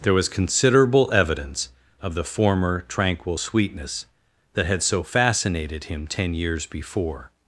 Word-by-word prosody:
There 100 - +3
was 95 0 +3
considerable 130 +7 +5
evidence 75 -8 +1 0.3
of 80 - -6
the 85 - -2
former 90 -4 0
tranquil 90 -3 -2
sweetness 100 +2 -3 0.5
that - - 0
had - - 0
so - - +2
fascinated 90 -11 0
him 80 -4 -8
ten 90 0 -3
years 85 -2 -3
before. 80 -4 -7
90 Hz, 135 wpm, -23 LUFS, 80-105 Hz, 0.5 s, considerable